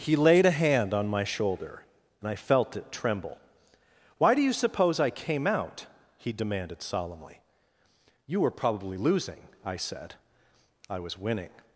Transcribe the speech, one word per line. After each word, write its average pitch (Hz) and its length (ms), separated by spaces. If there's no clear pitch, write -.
He 156 140
laid 165 320
a 180 40
hand 139 440
on 104 140
my 104 140
shoulder, 92 600
and 107 80
I 107 60
felt 127 420
it - 120
tremble. 95 480
"Why 185 160
do 277 80
you 269 120
suppose 180 440
I 147 120
came 143 360
out?" 160 420
he - 140
demanded 101 500
solemnly. 85 600
"You 185 140
were 135 200
probably 98 380
losing," 143 480
I 92 120
said. 76 360
"I 95 120
was 87 180
winning." 98 320